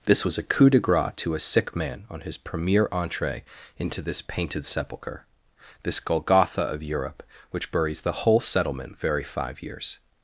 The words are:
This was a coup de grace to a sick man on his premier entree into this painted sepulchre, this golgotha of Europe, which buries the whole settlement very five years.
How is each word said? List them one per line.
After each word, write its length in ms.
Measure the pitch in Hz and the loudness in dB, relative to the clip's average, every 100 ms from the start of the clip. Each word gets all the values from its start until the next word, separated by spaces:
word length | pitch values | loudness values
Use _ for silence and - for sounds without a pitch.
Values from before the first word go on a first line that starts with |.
This 200 | - 101 | 6 4
was 140 | 92 - | 6 0
a 60 | |
coup 260 | - - 135 | -2 6 6
de 100 | 131 | 6
grace 320 | - 85 55 - | 4 2 0 -4
to 160 | 85 | -4
a 60 | 78 | 0
sick 360 | - 113 - 85 | 4 2 0 -4
man 280 | 104 - 101 | -4 -6 -12
on 120 | 80 | -10
his 160 | 92 - | -10 -10
premier 500 | - 85 87 101 107 | -8 -4 2 2 2
entree 520 | 92 85 - 76 60 - - - _ | -2 -4 -4 -4 -6 -12 -20 -20 _
into 240 | 87 - | -6 -4
this 200 | 80 76 | -2 -4
painted 440 | - - 85 78 - | -4 -6 -4 -2 -2
sepulchre, 600 | - 71 - - - _ _ _ _ - - | -2 -4 -10 -10 -12 _ _ _ _ -20 -8
this 160 | 87 - | -2 -2
golgotha 640 | - 82 - 92 90 - | 0 -2 4 4 4 0
of 200 | 67 76 | -4 -4
Europe, 400 | 76 76 67 - - - _ | -6 -6 -6 -10 -20 -20 _
which 200 | 90 - | -8 -4
buries 300 | 85 80 78 | -2 -2 -2
the 100 | 90 | -4
whole 280 | - 113 113 | 0 4 4
settlement 580 | - 95 78 67 65 - | 4 2 0 -4 -10 -6
very 260 | 80 73 | -2 -2
five 380 | 71 - 65 71 | -4 -6 -6 -8
years. 380 | - - - - _ _ | -12 -6 -6 -6 _ _